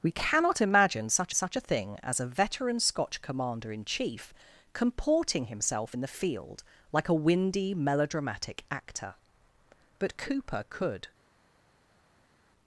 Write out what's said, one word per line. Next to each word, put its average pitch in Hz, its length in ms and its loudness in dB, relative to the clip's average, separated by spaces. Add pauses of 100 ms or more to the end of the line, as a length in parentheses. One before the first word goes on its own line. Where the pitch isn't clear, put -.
We 165 80 2
cannot - 500 2
imagine 196 480 4
such - 240 0
such - 240 -2
a 254 100 -2
thing 104 360 -2
as - 180 -2
a 127 60 -2
veteran 208 540 0
Scotch - 420 0
Commander 120 500 -4
in 107 120 -6
Chief 131 500 -6 (380)
comporting 247 760 2
himself 107 520 -4
in 123 60 -4
the 135 140 -6
field 123 480 -4 (300)
like 151 160 2
a 175 60 6
windy 185 600 4
melodramatic 143 960 0
actor, 107 440 -8 (840)
but - 180 -2
Cooper 262 520 -4
could. 127 400 -4 (1600)